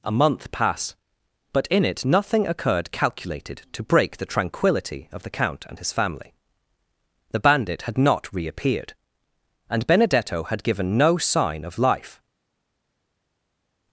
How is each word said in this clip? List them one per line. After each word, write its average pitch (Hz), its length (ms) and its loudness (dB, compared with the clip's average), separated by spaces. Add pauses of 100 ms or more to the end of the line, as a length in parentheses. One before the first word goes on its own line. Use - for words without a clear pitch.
A 104 80 -2
month 131 400 2
pass, - 440 -2 (580)
but 135 140 0
in 190 180 2
it 92 200 -4
nothing 196 420 2
occurred 95 460 -2
calculated 80 720 -4 (100)
to - 100 -10
break 139 360 2
the 98 80 -4
tranquillity 95 880 -2
of 92 100 -10
the - 80 -10
Count 85 380 -4
and - 120 -14
his - 160 -8
family. 92 400 -4 (1000)
The 113 80 -2
bandit 117 440 2
had 110 140 -4
not 131 360 2
reappeared 87 600 -4 (760)
and 113 180 -2
Benedetto 147 580 2
had 110 180 -6
given 98 340 0
no 160 200 4
sign 80 480 -2
of 87 140 -8
life. - 420 0 (1700)